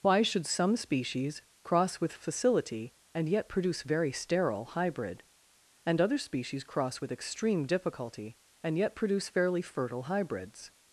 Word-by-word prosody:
Why 195 +2 +7
should 205 -8 +2
some 185 +9 +4
species 135 - -2 0.2
cross 175 +1 +3
with 165 -2 +1
facility 145 - +1 0.2
and 165 -1 -1
yet 210 +3 +2
produce 185 -4 0
very 155 -1 +1
sterile 175 +6 0
hybrid; 175 -2 -3 0.6
and 170 0 +4
other 200 +11 +4
species 135 - -4
cross 135 -1 -2
with 140 - -6
extreme 170 - 0
difficulty, 125 -11 -3 0.3
and 165 -1 0
yet 210 +3 +2
produce 200 -3 +1
fairly 180 -1 +3
fertile 125 -7 -4
hybrids? 155 - -4
170 Hz, 145 wpm, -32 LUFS, 135-185 Hz, 0.6 s, Why